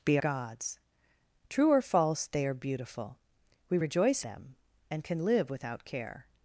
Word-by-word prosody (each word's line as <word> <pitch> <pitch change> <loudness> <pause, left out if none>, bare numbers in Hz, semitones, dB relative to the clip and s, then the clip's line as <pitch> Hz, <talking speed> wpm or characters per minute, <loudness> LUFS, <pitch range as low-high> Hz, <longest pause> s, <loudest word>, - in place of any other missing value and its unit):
Be 145 -1 +5
gods 130 -6 -2 0.7
true 295 +4 +5
or 275 -2 +8
false, 160 - +2
they 145 -2 -1
are 135 -1 -1
beautiful. 130 -1 -7 0.5
We 180 - +3
rejoice 175 - +3
them, 130 - -10 0.4
and 155 0 -4
can 170 +1 -3
live 230 - +3
without 120 -4 -7
care.' - - -9
150 Hz, 150 wpm, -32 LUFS, 135-180 Hz, 0.7 s, or